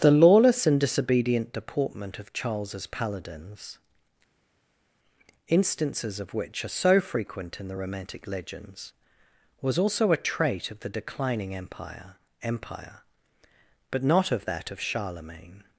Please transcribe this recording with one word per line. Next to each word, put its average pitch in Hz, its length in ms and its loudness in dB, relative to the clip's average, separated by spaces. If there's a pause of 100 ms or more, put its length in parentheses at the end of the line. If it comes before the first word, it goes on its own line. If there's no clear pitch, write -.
The 147 180 8
lawless 214 460 8
and 147 140 4
disobedient 123 720 0
deportment 104 640 -6
of - 160 -16
Charles's 104 540 -6
paladins, 98 880 -8 (1700)
instances 131 720 0
of 95 140 -8
which 101 320 -4
are - 80 -6
so 190 260 4
frequent 98 600 -6
in 95 80 -8
the 95 100 -6
romantic 95 500 -6
legends, 92 640 -10 (720)
was 131 180 0
also 208 320 2
a 151 60 4
trait - 540 -2
of 104 100 -14
the 104 80 -8
declining 107 680 -4
empire 92 600 -12 (260)
empire, 87 600 -8 (840)
but 131 140 -2
not 160 300 4
of 107 100 -2
that 82 260 -6
of 95 120 -10
Charlemagne. 87 840 -8 (160)